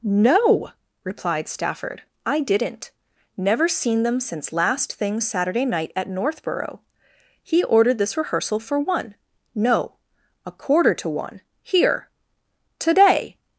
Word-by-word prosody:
"No!" 250 - +4 0.3
replied - - -4
Stafford. - - -6 0.2
"I 300 - 0
didn't. 230 -9 -2 0.5
Never 205 - +2
seen 235 -9 0
them 240 +2 0
since 165 - -6
last 255 - +1
thing 210 +2 -3
Saturday 210 +2 -1
night 165 -11 -2
at 185 +1 -3
Northborough. 270 +12 -5 0.6
He 345 +2 +2
ordered 225 +2 +4
this 205 +7 -2
rehearsal 260 -8 -1
for 285 +6 -3
one 285 - -3 0.4
no, 235 +2 0 0.5
a - - -9
quarter 310 +5 +3
to - - -6
one, - - -7 0.2
here, 365 -2 +1 0.7
today. 380 +4 +4
240 Hz, 125 wpm, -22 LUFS, 205-315 Hz, 0.7 s, No